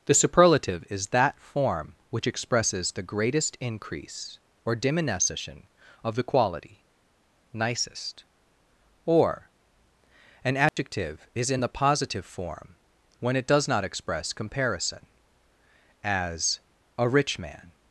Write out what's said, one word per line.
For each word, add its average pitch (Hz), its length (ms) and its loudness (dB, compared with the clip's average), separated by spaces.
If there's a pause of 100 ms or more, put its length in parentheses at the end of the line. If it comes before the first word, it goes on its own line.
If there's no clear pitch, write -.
The 143 100 4
superlative 143 720 4
is 98 200 -8
that 127 300 2
form 101 540 -2 (160)
which 117 160 -4
expresses 110 680 -2
the 101 100 -8
greatest 113 560 -2
increase - 800 -10 (260)
or 117 100 0
diminution 120 920 -2 (360)
of 113 120 -2
the 120 80 0
quality: 101 600 0 (720)
nicest. - 720 -4 (840)
or 160 460 2 (920)
An 131 140 0
adjective 98 760 -2
is 123 160 -2
in 131 100 0
the 123 80 0
positive 135 580 0
form - 520 -12 (400)
when 123 180 0
it 131 120 -2
does 143 200 4
not 107 180 0
express - 500 -6
comparison; 113 720 -4 (960)
as, 90 580 -2 (380)
"A 120 100 2
rich 135 300 2
man." 87 340 -14 (180)